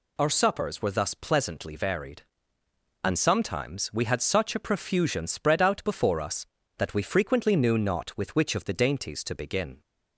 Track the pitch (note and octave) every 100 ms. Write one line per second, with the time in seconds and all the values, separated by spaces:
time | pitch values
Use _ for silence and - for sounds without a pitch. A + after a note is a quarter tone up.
0 | _ - D3 - A3+ - D2+ - G#2 G2
1 | G2 - - D3+ G#2+ D#2+ D#2 D#2 G2 F2
2 | C#2 D2 _ _ _ _ _ _ _ _
3 | F#3 F3+ - G#3 - D#2 A#1+ F#2+ - G#2+
4 | A2+ A#2+ - G#3 A3+ - - G#3 - F3+
5 | E3 - E2+ - D3 D#3+ F#3+ G3+ - -
6 | A2 E2 D2+ - - _ _ - G2+ G#2
7 | - F3+ G#3 B3 G#3+ F#3 A#2+ A2+ G2+ F2
8 | - - G2+ - D#3 - - F#2 B2 C#3+
9 | - C#2+ - D#2 D2 F#2+ D2+ C2+ _ _
10 | _